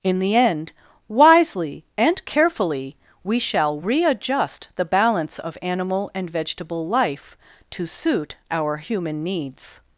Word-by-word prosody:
In 185 Hz, -1 st, +1 dB
the 190 Hz, +3 st, 0 dB
end, 170 Hz, -11 st, +2 dB, 0.3 s
wisely 240 Hz, -, +5 dB
and 280 Hz, -, +2 dB
carefully 175 Hz, -, 0 dB, 0.3 s
we 215 Hz, +6 st, 0 dB
shall 150 Hz, -10 st, 0 dB
readjust 270 Hz, -, 0 dB
the 180 Hz, -, 0 dB
balance 190 Hz, -2 st, +1 dB
of 165 Hz, -1 st, -9 dB
animal 185 Hz, +2 st, -3 dB
and 185 Hz, -2 st, -5 dB
vegetable 165 Hz, 0 st, -5 dB
life 225 Hz, -, -1 dB, 0.4 s
to 175 Hz, -, -5 dB
suit 170 Hz, -, -3 dB
our 150 Hz, -2 st, -2 dB
human 155 Hz, -2 st, -5 dB
needs. 160 Hz, -7 st, -7 dB
185 Hz, 125 wpm, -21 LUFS, 160-230 Hz, 0.4 s, wisely